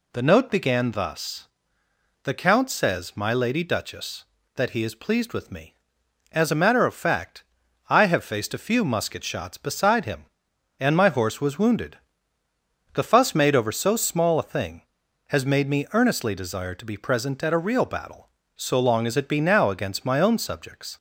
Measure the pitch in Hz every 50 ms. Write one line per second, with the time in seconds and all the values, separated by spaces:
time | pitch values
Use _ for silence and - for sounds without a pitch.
0 | _ _ - 120 120 151 185 254 262 - - 185 - 135 123 123 123 123 107 107
1 | 92 80 76 - - - - - - _ _ _ _ _ _ _ _ _ _ _
2 | _ _ _ _ _ 147 131 - - 175 202 247 269 262 - - - 113 92 87
3 | 82 - - 104 101 107 117 127 127 117 127 160 175 170 117 90 - - - 92
4 | - - - - - _ _ _ _ _ _ - 127 113 - 120 110 110 - _
5 | - - 220 240 226 - - 104 - - 98 80 - - _ _ _ _ _ _
6 | _ _ _ _ _ _ - 160 160 143 156 151 175 214 247 247 185 123 - -
7 | - 170 139 87 87 _ _ - _ _ _ _ _ _ _ _ _ - 139 175
8 | 214 175 170 135 - - 110 107 104 - - - - - 220 254 214 143 113 101
9 | - - - 107 - - - 95 82 90 - - - 143 - - - 202 226 233
10 | 147 113 90 71 - _ _ _ _ _ _ _ _ _ _ _ 135 139 156 175
11 | 196 196 135 127 110 110 - - 143 143 135 - 208 240 233 - 82 73 - -
12 | _ _ _ _ _ _ _ _ _ _ _ _ _ _ _ _ _ _ _ -
13 | 135 - - - 180 - - 156 143 147 139 127 107 110 104 - - 185 226 233
14 | - - - 170 165 170 165 143 - - - 151 104 80 82 82 _ _ _ _
15 | _ _ _ _ _ _ - 143 127 135 139 139 139 135 143 143 143 - - 220
16 | 254 240 - - - 113 101 92 95 90 - 95 92 90 92 - 117 110 104 95
17 | - - 131 117 113 139 135 131 - 156 160 170 165 202 247 254 185 - - -
18 | - - - - - _ _ _ _ _ _ - - - 139 127 127 127 117 113
19 | 117 117 113 143 139 _ 151 151 151 175 202 214 151 104 98 87 101 95 98 -
20 | - 127 127 139 175 220 233 208 - - 85 80 - - - _ - - - _